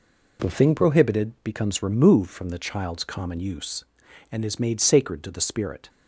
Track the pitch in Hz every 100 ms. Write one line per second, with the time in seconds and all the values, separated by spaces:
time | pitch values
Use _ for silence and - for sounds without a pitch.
0 | _ _ _ _ 95 - 143 156 180 151
1 | 120 107 107 - - - 107 - 98 107
2 | 170 151 90 - 90 85 - 101 90 85
3 | - - 90 85 95 82 - - _ _
4 | _ - _ 110 110 - 117 110 - 147
5 | - 80 95 87 - - 95 69 - _